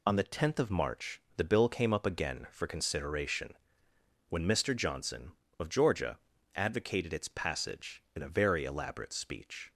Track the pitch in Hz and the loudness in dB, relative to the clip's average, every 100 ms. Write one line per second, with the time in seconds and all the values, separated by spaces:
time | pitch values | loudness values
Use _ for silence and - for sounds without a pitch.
0 | - 101 - - 151 156 117 92 69 57 | 4 2 0 0 0 2 0 2 0 -2
1 | - - _ - 82 107 120 - 117 104 | -10 -12 _ -4 4 6 6 4 2 2
2 | 101 87 73 64 - - 82 82 - 78 | 0 0 -4 -4 -12 -6 -6 -2 -2 -2
3 | 73 76 71 - - - _ _ _ _ | -2 -4 -2 -4 -6 -14 _ _ _ _
4 | _ _ _ 85 85 110 - 123 82 67 | _ _ _ -2 2 2 2 0 -2 -2
5 | - 60 76 - _ - 85 123 151 - | -6 -8 -12 -18 _ -8 -2 4 6 4
6 | 62 - _ _ _ - 104 117 - 98 | -2 -6 _ _ _ -2 0 -2 0 -2
7 | 85 78 - - 82 76 - - - - | 0 -6 -6 -4 -2 -2 -4 -8 -12 -16
8 | _ - 71 82 101 82 67 69 - - | _ -10 -2 2 4 4 0 -4 -6 -8
9 | 55 - - 50 - - - | -8 -8 -8 -10 -10 -14 -14